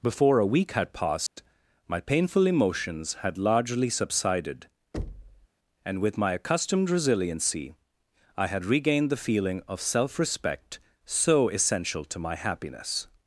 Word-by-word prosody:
Before 140 +3 +4
a 100 - +3
week 165 - +2
had - - -2
passed - - -3 0.4
my 85 - -4
painful 175 - +2
emotions 90 - 0
had - - -3
largely 120 +5 +1
subsided, - - -1 1.2
and 95 0 -5
with 105 0 0
my 100 -3 +1
accustomed 170 - 0
resiliency 115 - 0 0.6
I - - 0
had 95 -2 -5
regained 145 +4 +3
the 145 -4 -3
feeling 95 -5 -1
of 95 -1 -7
self 125 - 0
respect 165 - -3 0.3
so 150 -8 +4
essential 90 -6 0
to 80 - -9
my 80 0 -5
happiness. - - -5
115 Hz, 130 wpm, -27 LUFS, 95-150 Hz, 1.2 s, Before